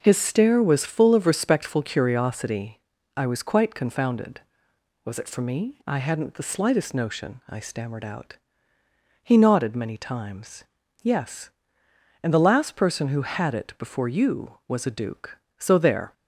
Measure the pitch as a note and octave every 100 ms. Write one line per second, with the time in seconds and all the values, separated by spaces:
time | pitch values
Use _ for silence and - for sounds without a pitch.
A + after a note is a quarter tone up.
0 | G#3 G3 - - A3 A#3+ G#3 C#3+ - -
1 | A3+ A3+ E3+ D3+ - D#3 - D3+ C#3 C#3+
2 | B2 A#2+ B2 - A#2 G#2 G#2 - _ _
3 | _ - B2+ B2 - G#3 A3 - B2 -
4 | C3 A#2 - - _ _ _ _ _ _
5 | - - - - B2 C3+ A#3 - - C#3
6 | C3+ D#3+ D#3 - - - G#3 B3 - C3
7 | A2+ - - C3 - G#2+ - - A#2 A2+
8 | A2 G#2+ - - _ _ _ _ _ _
9 | _ _ - A#3 A3 G3 A2+ A#2+ A2+ A2
10 | - B2 G#2 F#2+ A2 - _ _ _ _
11 | A#3 A3 A2+ - - _ _ _ _ _
12 | _ _ E3+ D#3+ F3 B3+ D#4 - F#3 -
13 | C#3+ C#3+ C3 - E3 A#2 - - - -
14 | A#2+ D3 C4 C3+ - - - B2 C3+ A2+
15 | G#2 - - - _ _ - F#3 D#3+ F#2+
16 | - _